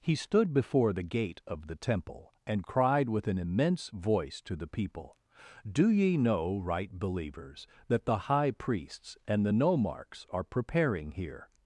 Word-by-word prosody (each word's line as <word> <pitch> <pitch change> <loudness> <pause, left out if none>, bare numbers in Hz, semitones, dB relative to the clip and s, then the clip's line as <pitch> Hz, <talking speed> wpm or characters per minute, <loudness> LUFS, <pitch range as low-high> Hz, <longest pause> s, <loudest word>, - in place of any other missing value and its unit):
He 165 -1 +2
stood 205 +4 +3
before 130 -5 +3
the 95 0 -4
gate 95 0 -3
of 75 -2 -9
the 80 - -9
temple - - -4
and 105 -4 -2
cried 130 +4 +3
with 110 -2 -2
an 100 -3 +1
immense 135 - 0
voice 105 +2 -1
to - - -7
the - - -8
people, - - -7 0.5
"Do 160 - +4
ye 195 -5 +4
know, 110 -7 +2
right 90 0 -3
believers, 85 -7 -7 0.2
that 120 -1 +1
the 110 -1 -1
high 140 -1 +4
priests 105 - -6
and 105 0 +2
the 105 - +2
nomarchs 115 - +1
are - - -3
preparing 125 - -1
here? 90 -4 -10
110 Hz, 165 wpm, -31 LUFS, 90-140 Hz, 0.5 s, Do